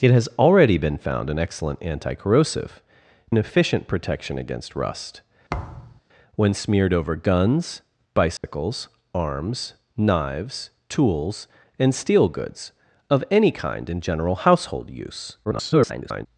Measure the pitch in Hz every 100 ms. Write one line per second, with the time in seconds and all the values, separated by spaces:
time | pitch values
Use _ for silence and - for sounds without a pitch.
0 | 127 123 113 - 143 196 131 85 76 73
1 | - 62 64 76 82 - 78 69 85 71
2 | 64 - 98 123 156 - 50 - _ _
3 | _ _ _ 113 104 180 170 113 - 90
4 | - 73 - 67 62 62 - 69 58 -
5 | - - _ _ _ - - - - -
6 | _ _ _ - 104 98 - 101 95 87
7 | 76 80 101 90 98 156 170 - _ _
8 | _ - 85 - - 76 82 131 - _
9 | _ 90 80 69 87 123 - _ _ -
10 | 107 87 69 71 117 - - _ _ -
11 | 123 78 78 - - _ _ - 131 131
12 | - 202 101 69 - - - _ _ _
13 | _ 135 - 202 208 - 71 53 64 87
14 | 90 80 85 92 180 175 - 65 - 64
15 | - - - - 107 - - 160 117 62
16 | - 50 55